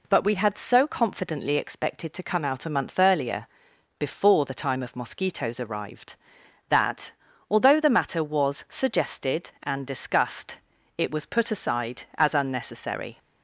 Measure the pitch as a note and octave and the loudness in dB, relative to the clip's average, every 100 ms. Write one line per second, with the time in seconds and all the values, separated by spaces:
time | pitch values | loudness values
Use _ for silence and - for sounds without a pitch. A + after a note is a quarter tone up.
0 | _ G3 G3+ F#3+ G#3 - - B3 D4 - | _ 2 4 2 0 0 4 4 4 0
1 | G3 - F#3+ D3+ A#2 D3 - - D3 - | -2 -2 -6 -4 0 -2 -2 -4 -4 -4
2 | D#3+ - - F3 D3 C3 D#3+ C#3+ C3 - | -8 -6 -4 -2 -2 -4 -2 -2 -2 4
3 | F#3+ F3+ B2 G#2+ A#2 _ _ _ _ _ | 4 4 0 -6 -8 _ _ _ _ _
4 | C#3+ - G3+ F#3 C3+ C3 C#3+ C3 B2 B2+ | -6 2 4 6 2 -4 -2 -2 -4 -8
5 | A#2+ - F#3+ - B2 A#2+ A2 G#2+ G#2 - | -8 -2 -2 -2 -4 -4 -6 -6 -8 -12
6 | - - _ - - _ _ C#3 G#2+ B2+ | -16 -16 _ -20 -20 _ _ 2 2 -2
7 | - _ _ _ _ G#3 B3 D4+ D4+ G#3 | -8 _ _ _ _ 4 6 6 4 2
8 | D3+ E3+ D3+ D3+ C#3 D3 - - C4 F#3 | 2 -2 0 2 2 0 -8 -2 0 0
9 | C#3 - C3+ D3+ - _ - C#3 C3+ C3 | -2 -4 -2 -2 -4 _ -6 -6 -4 -2
10 | - - B2 - - - _ _ _ - | 0 2 0 -4 -10 -14 _ _ _ -4
11 | E3 D3+ - - A3 A3 - A#2+ A#2+ B2+ | -2 -2 -2 -2 0 -2 0 -2 -4 -8
12 | - - D3 D3+ C#3 B2+ - A#2 - G#2 | -16 0 2 2 0 -4 -4 -6 -4 -4
13 | G#2 A2 _ _ | -8 -12 _ _